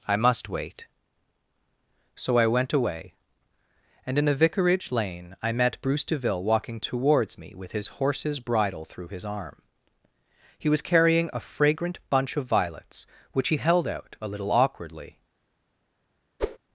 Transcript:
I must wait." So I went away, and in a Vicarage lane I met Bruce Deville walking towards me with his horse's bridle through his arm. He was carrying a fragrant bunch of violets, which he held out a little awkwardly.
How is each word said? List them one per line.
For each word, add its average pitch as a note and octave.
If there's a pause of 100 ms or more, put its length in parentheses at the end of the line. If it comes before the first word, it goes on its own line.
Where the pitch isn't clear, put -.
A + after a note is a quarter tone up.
I G#2
must A#2
wait." D#2 (1300)
So B2
I A2+
went B2
away, G2 (920)
and C3
in D3
a C#3+
Vicarage F3
lane F2+
I A2+
met A#2+
Bruce C#3
Deville A2+
walking A2
towards B2
me -
with F#2
his G#2
horse's C#3
bridle G2+
through F2
his F#2+
arm. G#2 (960)
He -
was D3+
carrying E3
a A#2+
fragrant D#3 (100)
bunch C3+
of C3+
violets, F2+ (260)
which -
he D3
held D#3+
out D#2+
a A2
little G2
awkwardly. E2 (1600)